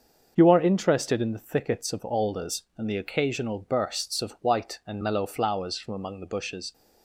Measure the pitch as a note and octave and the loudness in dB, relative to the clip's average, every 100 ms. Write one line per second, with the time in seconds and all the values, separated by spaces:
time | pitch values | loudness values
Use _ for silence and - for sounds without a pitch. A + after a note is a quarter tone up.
0 | _ _ _ - E3 F3 E3 F#3+ - C#3 | _ _ _ 6 8 8 6 2 2 2
1 | - A#2+ A2+ A2 - C#3+ - A#2 - A2+ | 2 0 0 -4 -4 -4 -2 -4 -4 -8
2 | - A2+ G#2+ F#2+ E2+ - _ - A2 G2 | -4 -2 0 -2 -6 -8 _ -8 -4 -4
3 | - - C#3+ B2 A#2 G2+ F#2+ B2+ G2+ - | -2 -2 0 -2 -4 -6 -2 -2 -2 -6
4 | - - G#2 - A#2+ A#2 - - - G#2 | -6 -6 -6 -4 0 0 -2 -16 -10 -4
5 | G#2+ G#2 G2 - A2 G2+ F2+ - - G2 | 0 0 -2 -2 0 0 -4 -8 -8 -8
6 | F#2+ G2 F#2 G2+ - F#2 - _ _ _ | -8 -10 -6 -6 -6 -10 -12 _ _ _